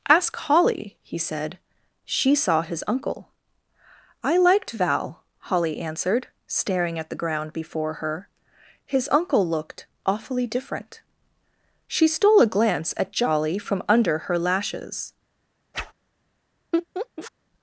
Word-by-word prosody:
"Ask 355 +10 +6
Holly," 345 -6 +2
he - - -7
said; - - -4 0.5
"she 270 +1 +3
saw 175 - +3
his 165 -1 -5
uncle." 245 +5 -3 0.9
"I - - +2
liked 365 +2 +5
Val," 180 -5 -1 0.2
Holly 170 -4 -1
answered, 180 +9 -2 0.2
staring 175 -4 0
at 160 0 -7
the - - -4
ground 155 -2 -3
before 155 -1 -4
her; 155 +5 -5 0.6
"his 265 -1 0
uncle 290 - +3
looked, 160 -1 -5 0.2
awfully 245 +5 -1
different." 250 +3 -6 0.8
She 320 - +4
stole 410 +7 +6
a 240 - +7
glance 210 -5 +1
at 190 - -2
Jolly 155 -5 +1
from 200 -2 -3
under 210 -7 +4
her 175 +2 -1
lashes. 180 +3 -2
195 Hz, 115 wpm, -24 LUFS, 165-265 Hz, 0.9 s, a